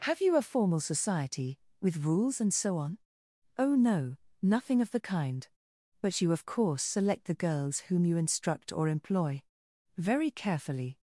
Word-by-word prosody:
"Have 320 +4 +1
you 375 -3 +4
a 300 - +6
formal 200 -12 +1
society, 145 -4 -2 0.2
with 170 -6 -1
rules 220 - +1
and 205 -3 +2
so 190 0 +2
on?" 155 +5 -5 0.6
"Oh 270 +3 +3
no; 185 - +3 0.2
nothing 240 +6 +3
of 230 - -1
the 240 - -1
kind." 140 - -4 0.5
"But 195 -3 0
you 175 -2 +4
of 165 - 0
course 195 - 0
select 200 +3 0
the 175 - -2
girls 145 -5 -1
whom 180 -1 +1
you 170 -1 +3
instruct 160 0 0
or 160 - 0
employ?" 155 -2 -1 0.5
"Very 255 - +1
carefully." 140 - -4
175 Hz, 160 wpm, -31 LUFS, 150-215 Hz, 0.6 s, a